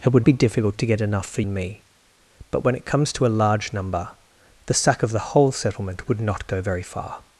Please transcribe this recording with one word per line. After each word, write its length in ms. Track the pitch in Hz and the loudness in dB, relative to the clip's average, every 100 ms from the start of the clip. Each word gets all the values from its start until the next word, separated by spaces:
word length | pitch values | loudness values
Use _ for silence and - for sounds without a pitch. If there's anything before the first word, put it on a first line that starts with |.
It 100 | 127 | 6
would 120 | 123 | 6
be 80 | 117 | 6
difficult 460 | 131 120 - 107 104 | 6 2 2 0 0
to 80 | 117 | -2
get 160 | 110 | 0
enough 240 | 104 104 - | 0 -2 -4
for 160 | - | -4
and 140 | 101 | -2
me, 300 | 98 92 104 _ _ _ _ _ _ - | -4 -6 -10 _ _ _ _ _ _ -6
but 140 | 165 127 | 0 0
when 100 | 127 | -2
it 100 | - | -2
comes 280 | 143 147 | 0 0
to 120 | - 123 | 0 0
a 60 | |
large 400 | 110 107 107 - | 4 2 2 -2
number 380 | 101 95 87 80 - _ _ _ _ - | -8 -4 -6 -6 -16 _ _ _ _ -4
the 80 | |
sack 300 | - - 127 | 0 2 2
of 80 | 117 | 0
the 220 | 110 - | -2 2
whole 180 | 147 139 | 4 4
settlement 580 | - 110 - 98 90 - | 2 -4 -4 -8 -8 -4
would 100 | 110 | -2
not 280 | 110 92 - | -2 -4 -4
go 120 | 95 | -4
very 240 | 95 90 | -2 -6
far. 420 | 90 - - - _ | -6 -10 -10 -14 _